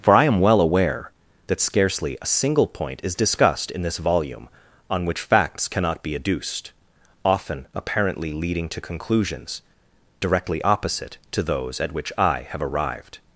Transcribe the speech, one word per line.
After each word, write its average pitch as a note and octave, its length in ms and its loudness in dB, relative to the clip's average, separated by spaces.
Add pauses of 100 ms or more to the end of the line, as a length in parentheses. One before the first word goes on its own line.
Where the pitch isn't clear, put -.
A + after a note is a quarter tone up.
For G2+ 140 8
I B2+ 100 8
am A#2 140 4
well G#2 200 6
aware E2 520 2 (360)
that F#2 140 -2
scarcely F#2 600 0
a - 60 -8
single C#3+ 420 2
point C2+ 360 -8
is F2+ 160 -4
discussed G2+ 500 2
in F2+ 120 -8
this E2+ 160 -4
volume D2+ 500 0 (420)
on F2+ 160 -2
which E2+ 140 -2
facts - 480 2
cannot E2+ 360 -2
be D2+ 120 -6
adduced, - 560 -4 (540)
often - 500 0
apparently E2+ 560 -2
leading E2+ 380 -2
to - 120 -8
conclusions E2+ 800 -4 (600)
directly F2+ 420 0
opposite - 560 -2 (140)
to G2 120 -2
those C2 380 -4
at D2+ 120 -2
which D2+ 240 -6
I D2 320 0
have D#2+ 120 -8
arrived. D2 580 -4 (160)